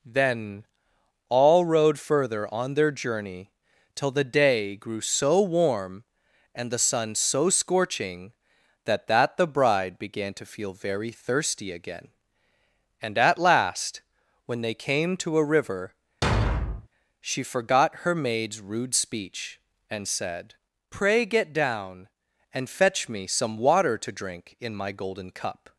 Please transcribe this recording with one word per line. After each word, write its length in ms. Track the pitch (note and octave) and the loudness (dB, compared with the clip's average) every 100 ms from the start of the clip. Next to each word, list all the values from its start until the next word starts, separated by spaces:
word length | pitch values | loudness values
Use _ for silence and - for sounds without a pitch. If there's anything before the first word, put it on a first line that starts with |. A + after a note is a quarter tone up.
Then 600 | B2 B2 C3+ A#2 G#2+ G2+ - _ _ _ _ _ _ | -2 2 2 0 -6 -12 -16 _ _ _ _ _ _
all 360 | B2 C#3+ F3 | 6 8 8
rode 340 | F3 D#3+ D#3 D3 | 6 4 4 2
further 560 | - D3+ B2+ G#2+ G#2 | 0 0 2 -4 -4
on 220 | G#2+ C3 | -4 -2
their 160 | C#3+ D3+ | 2 2
journey, 600 | C#3 B2+ A2 G2+ F2+ F#2 _ _ _ _ | 0 -4 -4 -6 -10 -16 _ _ _ _
till 160 | - C#3 | -4 -2
the 140 | C3+ | 0
day 520 | C3 D3 C#3+ A#2 G2+ G2+ | 0 4 4 4 -2 -8
grew 240 | A#2 A2 | -8 -6
so 400 | - - C#3 F3+ | -4 0 2 4
warm, 640 | G3+ E3+ E3 A2 F#2+ F#2+ _ _ _ _ _ | 2 2 2 0 -6 -12 _ _ _ _ _
and 160 | B2+ A#2+ | -10 -6
the 80 | A#2 | -2
sun 360 | - B2 A2 | 0 0 -4
so 340 | G#2+ - C3+ E3+ | -4 -2 0 2
scorching, 840 | - - F#3 F3+ - G2+ F2+ F#2+ _ _ _ _ _ | 0 0 0 0 -4 -6 -8 -16 _ _ _ _ _
that 220 | - G#2 - | -2 -2 2
that 300 | A2 C#3 - | 4 4 2
the 100 | F3 | 0
bride 520 | C#3 B2+ G2+ F#2 F2+ | 4 4 4 -2 -8
began 340 | G2+ G#2 G2 | -10 -6 -6
to 100 | F#2+ | -8
feel 280 | - - G2+ | -16 -10 -10
very 380 | F2+ G2+ G2 A2+ | -6 -6 -4 -6
thirsty 600 | A2 - C3 D#3+ - G2 | -10 -2 -2 -2 -6 -8
again; 380 | F2 - F2 - _ _ _ _ _ _ _ _ _ | -10 -10 -12 -16 _ _ _ _ _ _ _ _ _
and 160 | A2 G#2 | -4 2
at 180 | C3+ E3+ | 4 4
last, 640 | F3 D3 F#2+ - - - _ _ _ _ - | 4 6 4 -2 -10 -10 _ _ _ _ -8
when 160 | A#2+ | -4
they 120 | A#2 | -4
came 400 | A2+ - C#3+ E3+ F#3 | -4 -2 0 0 -2
to 200 | E3+ D#3+ | 0 0
a 80 | |
river, 480 | D3 D3+ - F#2+ F#2 _ _ _ - - - - - - - _ _ _ | 4 2 2 -8 -8 _ _ _ 2 4 2 0 -4 -8 -14 _ _ _
she 240 | - - | -6 -6
forgot 600 | B2+ C3 A2+ C3 D#3 - | -4 -6 2 4 4 0
her 120 | F3 E3+ | -2 0
maid's 460 | C3 A2+ A2 G#2+ | 0 0 -2 -8
rude 320 | G2 A2 B2+ | -6 -6 -2
speech, 680 | - - A2+ F#2 - - - _ _ _ | -2 -2 -6 -6 -10 -14 -16 _ _ _
and 180 | G#2+ G2 | -8 -6
said, 460 | - F#2+ E2+ G#2 _ _ _ _ | -6 -6 -8 -12 _ _ _ _
"Pray 360 | - G3+ A3+ A3 | -2 2 2 2
get 260 | A3 F3 | -2 -2
down 560 | D3+ C#3 A2 F#2+ F#2 F#2 _ _ _ _ | -2 -2 -2 -8 -14 -20 _ _ _ _
and 160 | C3 B2+ | -8 -8
fetch 400 | - F#3+ F#3+ - | 2 2 2 -6
me 180 | G#2+ F#2+ | -8 -4
some 300 | - A#2 A2 | -2 -2 2
water 400 | B2+ F3 E3 A2 | 4 4 2 -2
to 140 | - | -6
drink 440 | G2 G2 F2 - _ | -10 -10 -12 -16 _
in 120 | A#2+ | -10
my 180 | G2+ G2 | -6 -8
golden 380 | G2 F#2+ F#2+ F#2 | -6 -8 -8 -12
cup." 380 | - G#2+ - - | -8 -10 -10 -20